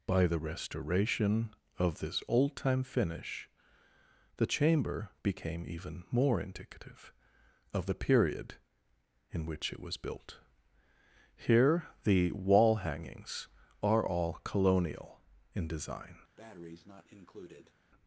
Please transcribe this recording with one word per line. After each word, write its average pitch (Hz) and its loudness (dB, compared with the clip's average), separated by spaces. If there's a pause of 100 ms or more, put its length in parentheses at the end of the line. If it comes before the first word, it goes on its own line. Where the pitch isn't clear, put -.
By 92 4
the 80 2
restoration 95 0 (220)
of 87 2
this 78 -4
old 135 2
time 131 0
finish, - -4 (880)
the 110 4
chamber 104 0 (120)
became 85 -2
even 85 -8
more 120 2
indicative - -14 (640)
of 92 -2
the 95 -2
period 87 0 (760)
in 80 -4
which 80 -6
it - -12
was 82 -10
built. - -10 (960)
Here 135 4 (180)
the 92 4
wall 107 6
hangings 82 -8 (340)
are 110 2
all 85 0 (100)
Colonial 95 2 (340)
in 82 -4
design. 76 -10 (1900)